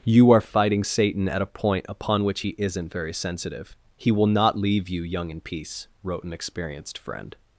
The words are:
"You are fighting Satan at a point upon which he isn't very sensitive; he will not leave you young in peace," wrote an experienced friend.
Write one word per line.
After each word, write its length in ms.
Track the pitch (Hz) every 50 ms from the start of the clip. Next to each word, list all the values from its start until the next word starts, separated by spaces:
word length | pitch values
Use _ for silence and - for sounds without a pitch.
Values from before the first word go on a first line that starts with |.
| _
"You 280 | 117 113 120 123 120
are 100 | 117 110
fighting 420 | - - - 110 104 107 101 101
Satan 460 | 98 - - - 104 104 - 98 95
at 140 | 92 76 95
a 40 | 98
point 400 | - _ - - 107 95 92 - -
upon 340 | 101 _ - - 107 101 101
which 180 | 101 95 -
he 140 | - 101 -
isn't 340 | - 101 98 90 95 85 82
very 220 | - 90 82 78 85
sensitive; 600 | - - 92 90 87 - 82 71 - - - - _ _ _ _
he 160 | _ - 120
will 160 | 110 104 107
not 300 | 104 104 104 107 113 -
leave 300 | 104 98 101 104 104 90
you 140 | 92 90 85
young 300 | 85 85 90 87 87 82
in 100 | 80 80
peace," 480 | _ - 87 78 76 - - - - _ _ _ -
wrote 220 | 92 87 - -
an 80 | 87 85
experienced 680 | 82 - - _ 90 85 78 71 76 - - - -
friend. 360 | _ - 50 50 50 52 - _ _ _ _